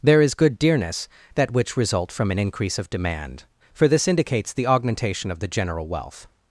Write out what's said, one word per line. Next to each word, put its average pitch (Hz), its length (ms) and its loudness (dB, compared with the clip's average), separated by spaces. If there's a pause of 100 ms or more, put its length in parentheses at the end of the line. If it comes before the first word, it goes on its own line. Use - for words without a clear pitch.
There 151 180 8
is 147 120 4
good 147 240 2
dearness 135 500 0 (280)
that 135 160 0
which 120 260 0
result 101 340 -2
from 101 200 -2
an 92 80 0
increase 101 400 -4
of 95 100 -8
demand; 80 540 -6 (300)
for 156 140 2
this 147 200 2
indicates 160 440 -2
the 127 140 -4
augmentation 120 640 0
of 85 100 -6
the 98 80 -4
general 82 400 -4
wealth. - 400 -10 (240)